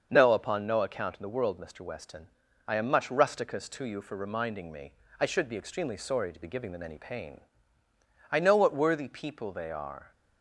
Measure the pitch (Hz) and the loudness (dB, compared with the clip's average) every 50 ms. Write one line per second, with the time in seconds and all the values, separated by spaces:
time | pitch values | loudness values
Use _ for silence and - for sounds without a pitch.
0 | _ _ 123 143 131 123 113 101 - - 104 104 104 107 113 110 98 95 - - | _ _ 8 8 10 10 8 4 2 0 -2 -2 0 0 2 2 0 0 -4 -6
1 | 107 92 87 - 101 98 110 131 123 104 92 87 87 - - - 92 87 80 - | -6 -6 -6 -6 -10 -6 -2 -2 -2 -2 -2 -6 -12 -16 -14 -14 -10 -10 -10 -10
2 | - - - 80 80 - _ _ _ _ _ _ _ - 110 107 110 127 156 139 | -12 -16 -16 -16 -18 -18 _ _ _ _ _ _ _ -4 -2 -2 0 2 2 2
3 | - - 127 135 147 135 - - 120 - - 101 - - - - 139 120 104 101 | 2 0 4 4 4 4 4 -8 -8 -6 -6 -8 -8 -10 -10 -8 -8 -6 -6 -8
4 | 98 - 107 98 98 101 107 113 117 117 107 101 87 82 78 73 69 71 - _ | -8 -8 -8 -8 -6 -6 -4 -4 -4 -4 -6 -8 -10 -10 -12 -12 -14 -16 -18 _
5 | _ _ - - 151 - - 190 160 113 113 98 - - - 185 175 131 104 92 | _ _ -4 -2 -2 0 0 -2 -2 -2 -6 -8 -8 -8 -6 -4 -4 -4 -4 -8
6 | - - 135 123 104 87 80 - - 82 117 127 120 98 90 87 87 82 78 76 | -6 -4 -2 -2 -2 -4 -6 -10 -12 -8 -8 -8 -8 -8 -8 -8 -10 -10 -10 -14
7 | - - 123 117 90 73 69 - - _ _ _ _ _ _ _ _ _ _ _ | -10 -10 -10 -8 -8 -12 -14 -18 -20 _ _ _ _ _ _ _ _ _ _ _
8 | _ _ _ _ - - - 156 170 190 208 208 202 160 151 139 151 160 165 147 | _ _ _ _ -10 -2 -2 4 6 6 8 8 6 6 6 4 4 4 2 0
9 | 139 - - - - 147 135 - 120 101 87 87 85 80 80 76 73 71 71 64 | -4 -10 -10 -8 -10 -10 -8 -6 -8 -8 -6 -6 -6 -6 -6 -6 -8 -8 -10 -12
10 | - - _ _ _ _ _ _ | -16 -20 _ _ _ _ _ _